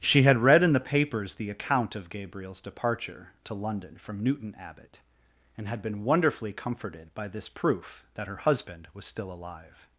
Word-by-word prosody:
She 140 -2 +7
had 135 -4 +7
read 150 +7 +9
in 170 -4 +6
the 130 -1 +1
papers 130 -9 0
the 105 -2 -6
account 120 +2 -1
of 95 -5 -10
Gabriel's 95 0 -11
departure 115 +4 -5
to - - -9
London 100 -2 -7
from 105 0 -9
Newton 125 -5 -2
Abbot, - - -17 0.6
and 105 - -8
had 115 -1 -6
been 105 -2 -6
wonderfully 145 - +2
comforted 95 -10 -9
by 105 -1 -7
this 105 +1 -8
proof - - -3
that - - -7
her - - -10
husband 85 -2 -1
was 100 - -12
still 100 -4 -6
alive. 85 -2 -15
105 Hz, 180 wpm, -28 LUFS, 95-125 Hz, 0.6 s, read